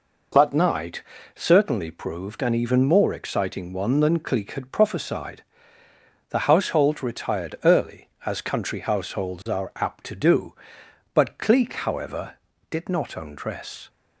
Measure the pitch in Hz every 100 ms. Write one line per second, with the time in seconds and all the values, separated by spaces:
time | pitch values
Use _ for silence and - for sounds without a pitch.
0 | _ _ _ 139 151 147 175 80 85 -
1 | - - - - - 180 202 113 82 -
2 | 92 85 95 - 127 117 117 127 135 185
3 | 139 78 - - 95 - 90 92 104 143
4 | 151 165 - 120 98 - 127 - - -
5 | - 90 73 - _ _ _ _ _ _
6 | _ _ _ 113 - 170 - 160 143 151
7 | 123 - - 101 85 - 165 170 78 -
8 | _ _ - 101 - 127 98 101 - 104
9 | 90 - 92 90 - 95 95 - 95 -
10 | - 95 151 143 90 _ - - - _
11 | _ - 139 - - 262 233 - - 73
12 | 71 80 95 - _ _ _ 160 - 175
13 | 131 - 76 71 113 90 - - - _
14 | _ _